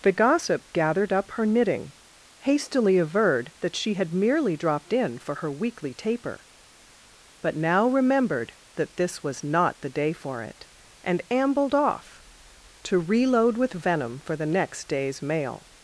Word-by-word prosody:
The 195 - +7
gossip 235 - +2
gathered 175 +5 +2
up 195 +1 0
her 225 - -1
knitting, 230 +3 +2 0.5
hastily 265 -8 +3
averred 170 - +2
that 175 -2 -3
she 220 - 0
had 190 -4 -3
merely 215 - +2
dropped 155 +4 -2
in 225 - 0
for 145 - -7
her 155 +1 -5
weekly 150 - -5
taper, 225 - -5 1.0
but - - -1
now 170 +8 +3
remembered 265 -1 +2 0.2
that - - -4
this 180 -1 -2
was 135 -4 -6
not 165 +4 +1
the 145 - -6
day 150 +4 -1
for 135 -7 -8
it, 110 - -14 0.4
and 180 -1 0
ambled 275 +2 +2
off, 285 0 0 0.6
to 190 - +2
reload 230 +5 +3
with 255 -3 0
venom 160 -8 -2
for 160 +1 -5
the 155 0 -4
next 175 +2 -1
day's 135 0 -3
mail. 150 -1 -4
185 Hz, 155 wpm, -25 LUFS, 155-235 Hz, 1.0 s, The